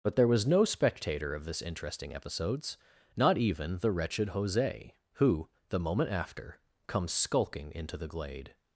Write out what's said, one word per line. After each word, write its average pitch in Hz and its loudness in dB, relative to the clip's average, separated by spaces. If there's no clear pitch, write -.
But 104 0
there 123 8
was 117 4
no 185 6
spectator 76 0
of 73 -8
this 82 -6
interesting 73 -6
episodes; - -4
not 151 4
even 92 0
the 110 2
wretched 90 -2
Jose; 101 -2
who, 92 2
the 95 0
moment 90 0
after, - -6
comes 87 0
skulking - -2
into 80 -8
the 80 -6
glade. 73 -8